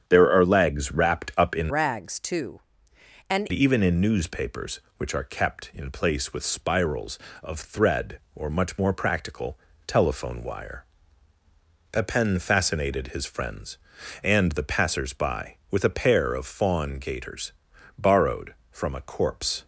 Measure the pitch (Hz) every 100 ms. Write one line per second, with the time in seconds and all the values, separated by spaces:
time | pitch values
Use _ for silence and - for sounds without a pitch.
0 | _ 90 80 92 90 98 82 71 71 71
1 | 85 85 - - 85 82 78 147 151 113
2 | 85 - - 175 113 - _ _ _ _
3 | - - _ 196 208 - 135 123 95 87
4 | 104 107 80 - 65 - 50 - _ _
5 | - 71 69 - 78 - - - 67 -
6 | 87 71 - 73 - - - 90 82 65
7 | 52 - - - - 82 - - 104 65
8 | - - _ - 76 80 92 - 98 95
9 | - 82 - - 62 - _ _ - 123
10 | 82 67 62 58 60 52 - 64 _ _
11 | _ _ _ _ _ _ _ _ _ 113
12 | 101 123 110 92 - 101 - 82 71 67
13 | 64 67 - - 60 50 50 - _ -
14 | - - 95 104 90 73 71 - 82 -
15 | 67 - 73 57 - - _ 98 110 -
16 | 131 104 65 64 69 - 101 85 73 67
17 | 73 64 - - - _ _ - - -
18 | 98 98 71 55 - - _ - 87 67
19 | - - 78 - - -